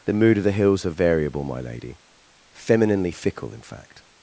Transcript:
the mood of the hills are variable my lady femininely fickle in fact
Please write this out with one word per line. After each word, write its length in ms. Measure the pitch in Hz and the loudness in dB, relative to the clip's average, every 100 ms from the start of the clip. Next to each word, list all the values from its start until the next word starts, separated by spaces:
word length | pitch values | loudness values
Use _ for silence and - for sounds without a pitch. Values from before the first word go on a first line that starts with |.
the 80 | - | -2
mood 240 | 104 113 101 | 4 4 4
of 60 | |
the 80 | 101 | 2
hills 340 | 98 101 98 | 2 2 2
are 40 | 92 | -2
variable 520 | 78 87 82 76 71 | 0 2 2 -2 -6
my 180 | 69 64 | -8 -8
lady 360 | 62 60 60 60 _ _ _ _ _ | -10 -12 -14 -18 _ _ _ _ _
femininely 600 | - - 113 110 98 92 | -16 0 2 4 2 -2
fickle 440 | 82 101 - 58 | -4 -6 -6 -14
in 80 | 80 | -14
fact 420 | - 55 - - _ _ | -18 -20 -20 -20 _ _